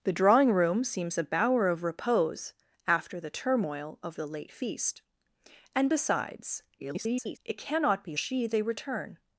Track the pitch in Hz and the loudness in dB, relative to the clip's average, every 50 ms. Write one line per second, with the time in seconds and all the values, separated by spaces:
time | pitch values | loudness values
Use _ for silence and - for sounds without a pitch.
0 | _ 196 170 175 190 196 220 269 285 254 208 185 175 170 180 226 254 - - 190 | _ -2 0 4 6 8 8 8 8 6 6 4 4 4 2 0 -2 -2 -4 -4
1 | 175 170 - 175 160 - - 165 202 247 254 240 208 180 175 165 170 170 165 - | -4 -2 -2 -4 -2 -2 0 0 2 2 4 4 4 2 2 0 -2 -4 -4 -4
2 | - 240 240 202 165 156 - - - - - _ _ _ _ _ _ - 170 165 | 0 2 4 4 4 2 -2 -8 -12 -14 -16 _ _ _ _ _ _ 0 0 0
3 | - - - 175 170 151 - - - 269 262 247 185 151 147 143 147 151 - _ | 0 -6 -12 -10 -10 -8 -10 -4 0 2 2 2 2 -2 -4 -6 -8 -10 -12 _
4 | - 170 156 - 156 147 156 151 - - - - 254 220 160 - - - - - | -10 -8 -6 -6 -6 -6 -6 -8 -10 -12 -10 -8 -6 -6 -4 -4 -4 -6 -6 -8
5 | _ _ _ _ _ _ _ _ _ - - - _ _ _ 262 269 269 320 294 | _ _ _ _ _ _ _ _ _ -20 -20 -20 _ _ _ 0 2 2 2 0
6 | - - 180 151 - - - - - - - - _ _ _ _ 135 139 143 147 | 2 0 0 0 0 -6 -8 -12 -10 -10 -10 -12 _ _ _ _ -10 -8 -6 -4
7 | - 226 247 247 - 220 - - _ - - - - - 294 330 320 247 196 190 | -2 -2 -2 -2 -4 -6 -10 -8 _ -10 -10 -8 -6 -4 -2 0 2 2 2 0
8 | - 180 151 - - - 254 262 240 220 226 214 208 220 226 - - 285 254 196 | -2 -8 -6 -6 -4 -2 -2 -2 0 0 0 0 0 -2 -4 -6 -6 -6 -6 -6
9 | 151 - 170 - _ _ _ | -6 -8 -12 -18 _ _ _